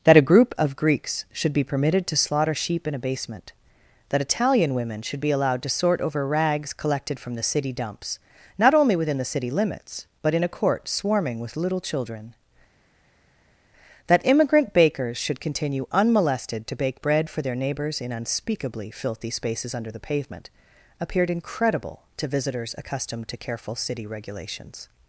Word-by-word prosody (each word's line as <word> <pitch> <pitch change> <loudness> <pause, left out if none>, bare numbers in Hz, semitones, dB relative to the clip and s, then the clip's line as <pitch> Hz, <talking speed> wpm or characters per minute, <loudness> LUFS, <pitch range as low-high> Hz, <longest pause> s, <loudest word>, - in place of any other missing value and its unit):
That 160 0 +11
a - - +13
group 200 - +7
of 140 -3 +1
Greeks 155 0 0
should 160 -3 -1
be 145 - +2
permitted 155 +8 +1
to 160 - -2
slaughter 150 +2 +3
sheep 170 +1 -2
in 150 - -2
a - - -6
basement, 120 -6 -6 0.6
that 140 - +1
Italian 210 - +3
women 115 -3 -4
should 145 - -5
be 150 +1 -1
allowed 135 -3 +1
to 140 - -6
sort 175 +5 +2
over 145 -3 -2
rags 150 0 0
collected 145 -1 -3
from 120 -1 -8
the 115 - -8
city 140 0 0
dumps, 120 -5 -6 0.4
not 245 +7 +7
only 290 -9 +6
within 155 -5 -1
the 130 - -2
city 125 -2 -3
limits 200 +4 -3 0.2
but 155 0 +2
in 165 +1 +2
a - - +2
court - - -1
swarming 200 - 0
with 115 0 -9
little 185 +4 -1
children, 115 -9 -6 1.7
that 175 0 +6
immigrant 290 -2 +5
bakers 140 -9 +4
should 145 -3 -2
continue 145 -4 -3
unmolested 160 - +2
to - - -5
bake 135 -3 -3
bread 155 +2 +2
for 155 0 -5
their 130 -3 -3
neighbors 145 +3 -3
in 125 0 -7
unspeakably 115 - -4
filthy 115 +1 -6
spaces 120 +1 -4
under 115 -2 -6
the 115 0 -11
pavement, 145 -2 -6 0.5
appeared 180 +1 0
incredible 195 +6 -2
to 150 - -3
visitors 130 -4 -3
accustomed 130 -5 -6
to - - -7
careful 115 -2 -7
city 120 -2 -4
regulations. 105 -2 -10
145 Hz, 170 wpm, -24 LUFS, 125-165 Hz, 1.7 s, a